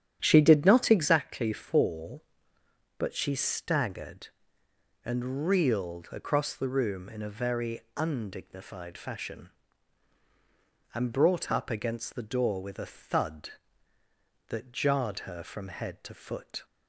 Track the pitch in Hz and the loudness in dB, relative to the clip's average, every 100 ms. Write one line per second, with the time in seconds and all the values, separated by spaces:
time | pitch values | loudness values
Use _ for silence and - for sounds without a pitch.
0 | _ _ - 156 151 147 165 247 - 208 | _ _ 6 8 10 8 8 6 6 4
1 | 151 160 - - 113 107 - 156 107 80 | 6 2 0 -4 -2 -2 0 2 2 -2
2 | 82 139 _ _ _ _ _ _ _ _ | -8 -12 _ _ _ _ _ _ _ _
3 | - - - 135 - - - 151 117 90 | -6 -4 -4 -4 -4 -6 -2 0 0 -4
4 | 76 90 - _ _ _ _ _ _ _ | -12 -12 -20 _ _ _ _ _ _ _
5 | - 123 123 135 160 190 147 107 87 87 | -4 -4 -2 -4 0 2 4 2 -2 -8
6 | - 107 - 147 143 - 131 135 113 95 | -10 -12 0 0 0 -6 -2 0 0 -2
7 | 95 110 107 107 123 120 117 113 _ - | -8 -8 -8 -4 -2 -2 -4 -6 _ -4
8 | 165 135 107 95 - 92 - 98 87 85 | -2 -2 -4 -8 -12 -14 -12 -10 -10 -10
9 | - 113 - 82 85 _ _ _ _ _ | -10 -8 -10 -12 -16 _ _ _ _ _
10 | _ _ _ _ _ _ _ _ _ 117 | _ _ _ _ _ _ _ _ _ -4
11 | 123 127 160 180 - 123 - 110 117 117 | -2 4 4 4 -2 -4 -2 -2 -2 -4
12 | - - 107 127 120 95 98 98 98 - | -8 -8 -4 0 0 0 -6 -8 -10 -12
13 | - 165 87 78 - - _ _ _ _ | -2 -2 -2 -6 -16 -20 _ _ _ _
14 | _ _ _ _ _ 113 127 - 143 139 | _ _ _ _ _ -8 -8 -2 0 2
15 | 117 95 - 87 85 - 95 - 107 87 | -2 -4 -8 -10 -8 -10 -10 -8 -8 -8
16 | - 107 - 113 - - - _ | -16 -16 -8 -8 -8 -16 -16 _